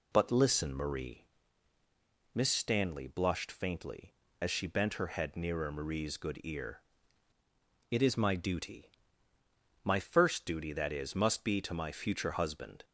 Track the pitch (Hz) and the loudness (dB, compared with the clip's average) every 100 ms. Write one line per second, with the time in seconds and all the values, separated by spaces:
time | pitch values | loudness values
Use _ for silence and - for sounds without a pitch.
0 | _ 107 - 123 135 - 76 67 71 69 | _ 2 4 4 4 4 -2 -2 -2 -4
1 | 64 55 _ _ _ _ _ _ _ _ | -6 -12 _ _ _ _ _ _ _ _
2 | _ _ _ 113 135 - - 107 92 76 | _ _ _ 0 2 0 2 2 2 -2
3 | 65 - 92 87 - - 92 87 - - | -8 2 2 2 -4 -4 -4 -4 -6 -10
4 | - _ _ _ 90 - 92 101 104 - | -14 _ _ _ -2 -2 -2 0 0 0
5 | 90 - 76 85 85 85 76 73 78 80 | -4 -2 -4 -2 -2 -2 -2 -4 -4 -2
6 | 76 - 78 71 80 76 58 - _ _ | -4 -4 -6 -6 -6 -6 -8 -12 _ _
7 | _ _ _ _ _ _ _ _ _ 120 | _ _ _ _ _ _ _ _ _ 2
8 | 135 117 104 92 92 85 - 110 - _ | 4 4 2 2 0 -2 -4 -14 -18 _
9 | _ _ _ _ _ _ _ _ - 95 | _ _ _ _ _ _ _ _ 0 0
10 | - 170 175 - - 80 78 73 73 73 | 4 6 6 2 -4 -4 -4 -2 -2 -2
11 | 67 92 107 - - 101 - 85 78 - | -4 2 2 2 0 -2 -2 -4 -4 -4
12 | - 95 - 78 80 76 55 50 - | -4 -2 -2 0 -2 -2 -12 -14 -18